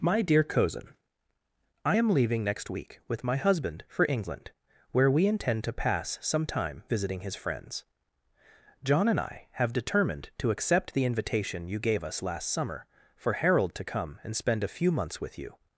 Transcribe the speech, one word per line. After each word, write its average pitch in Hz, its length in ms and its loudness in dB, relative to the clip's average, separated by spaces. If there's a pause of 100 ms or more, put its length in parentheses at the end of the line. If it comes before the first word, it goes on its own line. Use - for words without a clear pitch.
"MY 196 200 2
DEAR 156 200 6
COUSIN: - 520 0 (880)
I 165 120 2
am 226 160 4
leaving 117 340 2
next - 260 -2
week - 380 -6
with 117 160 -2
my 123 100 0
husband 135 540 0
for - 200 0
England, 92 440 -4 (400)
where 135 180 6
we 165 160 4
intend 131 380 0
to - 160 -4
pass - 400 -2
some 156 260 0
time 80 400 -4
visiting 98 340 -2
his 98 140 -6
friends. - 480 -8 (960)
John 151 280 2
and 180 100 2
I - 340 -8
have 120 200 0
determined 113 640 0
to 120 140 0
accept - 420 0
the 135 100 2
invitation 110 640 -2
you 104 140 -4
gave 110 240 0
us 80 180 -6
last 87 260 -4
summer 110 380 -4 (300)
for 113 160 -2
Harold 131 420 2
to 95 100 -8
come 82 380 -6
and 107 140 -6
spend 110 260 0
a 98 120 -4
few 175 180 2
months 95 260 -2
with - 180 -6
you. - 220 -10 (180)